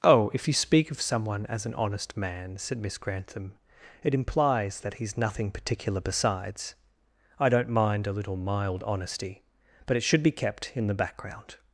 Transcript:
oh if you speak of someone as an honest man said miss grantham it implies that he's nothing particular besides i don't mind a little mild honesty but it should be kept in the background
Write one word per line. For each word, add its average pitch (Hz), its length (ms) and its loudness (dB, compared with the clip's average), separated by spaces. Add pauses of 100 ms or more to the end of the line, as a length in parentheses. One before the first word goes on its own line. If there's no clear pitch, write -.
oh 117 300 8
if - 140 -2
you 151 60 2
speak - 360 4
of 135 100 -8
someone 107 460 -2
as 110 220 -6
an 113 80 -6
honest 104 420 -2
man 92 400 -6
said 120 220 -6
miss 104 180 -6
grantham 95 560 -8 (480)
it 143 140 2
implies 131 640 0
that 101 160 -8
he's 107 200 -6
nothing 110 360 -2
particular - 500 -4
besides 95 720 -2 (640)
i 139 100 4
don't 120 200 4
mind 107 380 2
a 101 60 -2
little 98 240 -4
mild 98 460 -2
honesty 98 600 -6 (420)
but 123 120 2
it 113 60 -2
should 156 180 4
be 156 100 6
kept - 420 -4
in 113 120 0
the 101 80 2
background 98 640 -6 (180)